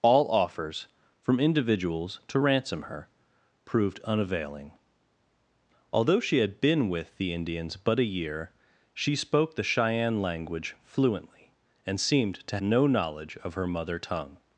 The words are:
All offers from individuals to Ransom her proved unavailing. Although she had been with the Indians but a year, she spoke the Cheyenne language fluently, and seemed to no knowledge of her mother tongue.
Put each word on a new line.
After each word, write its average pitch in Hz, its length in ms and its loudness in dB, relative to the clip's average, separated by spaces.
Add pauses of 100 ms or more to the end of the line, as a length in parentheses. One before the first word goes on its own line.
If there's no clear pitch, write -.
All 123 280 6
offers 87 560 0 (320)
from 127 200 2
individuals 107 880 0
to 139 100 0
Ransom 135 460 0
her - 260 -12 (560)
proved 101 400 0
unavailing. 82 720 -4 (1160)
Although 151 300 4
she 160 160 0
had 104 240 0
been 143 280 4
with 85 280 -4
the 90 160 -2
Indians 85 420 -6
but 113 240 0
a 127 60 2
year, 82 480 -6 (400)
she 147 240 -2
spoke 156 380 0
the 107 80 -2
Cheyenne 113 580 0
language 82 600 -6
fluently, 104 680 -2 (320)
and 98 140 -4
seemed 117 480 0
to 104 120 -6
no 113 280 4
knowledge 80 500 -2
of 90 160 -8
her 92 140 -2
mother 85 320 -4
tongue. 76 400 -8 (180)